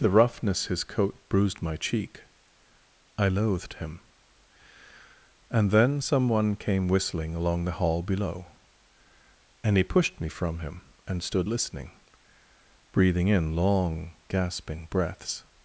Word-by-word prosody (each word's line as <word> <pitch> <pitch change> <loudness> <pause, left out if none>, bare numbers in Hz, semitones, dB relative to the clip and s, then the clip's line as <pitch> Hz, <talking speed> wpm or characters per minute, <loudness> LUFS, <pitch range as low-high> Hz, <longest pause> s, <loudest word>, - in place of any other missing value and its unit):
The 110 - +5
roughness 110 -1 +4
his 90 -2 -1
coat 100 -3 -3
bruised 100 0 +2
my 80 -3 -3
cheek; - - -3 1.0
I 100 - +4
loathed 95 -1 0
him. 80 +1 -10 1.5
And 105 -3 +3
then 120 +8 +5
someone 115 -7 +2
came 95 -3 0
whistling 85 -4 0
along 85 +1 -1
the 90 - -1
hall 85 -1 0
below, 95 -1 -3 1.2
and 105 -2 +3
he 95 - +6
pushed 180 - +2
me 80 -1 -5
from 85 -1 -4
him 85 +3 -11
and 90 -2 -4
stood 95 +3 -1
listening, 115 +3 -3 1.0
breathing 90 0 +4
in 80 -6 +2
long, 85 -3 0
gasping 90 -3 -4
breaths. 90 -4 -3
95 Hz, 125 wpm, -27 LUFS, 85-105 Hz, 1.5 s, he